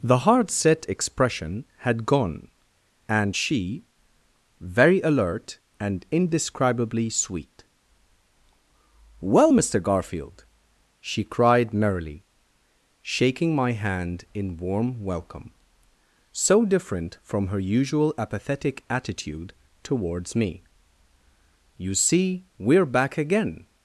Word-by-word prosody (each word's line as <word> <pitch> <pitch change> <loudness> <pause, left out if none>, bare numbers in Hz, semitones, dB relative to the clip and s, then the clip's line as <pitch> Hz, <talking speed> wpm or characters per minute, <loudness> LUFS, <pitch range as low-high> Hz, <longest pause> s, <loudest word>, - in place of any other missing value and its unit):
The 125 +1 +5
hard 230 - +4
set 160 0 +3
expression 110 - -2
had 115 -3 -2
gone, 130 - 0 0.6
and 105 -3 +1
she 90 - -2 0.8
very 155 - +5
alert 140 - -1 0.2
and 100 -3 -5
indescribably 130 -9 0
sweet. 90 -8 -3 1.6
"Well, 280 - +6
Mister 230 - +4
Garfield!" 95 -1 -3 0.6
she - - -4
cried 120 -1 +3
merrily, 90 -8 -2 0.8
shaking 140 +6 +1
my 125 -2 +1
hand 95 -5 -5
in 95 -5 -7
warm 105 +7 -3
welcome, 90 -4 -9 0.8
so 215 +5 +4
different 100 - -2
from 100 -3 -3
her 100 +1 -4
usual 135 +10 +1
apathetic 130 +6 -5
attitude 95 -8 -6 0.3
towards 90 -7 -5
me. 105 -8 -2 1.1
"You 95 +2 -6
see 185 - +3
we're 185 -9 +4
back 130 +2 +1
again! 195 +8 -1
115 Hz, 100 wpm, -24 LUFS, 95-145 Hz, 1.6 s, Well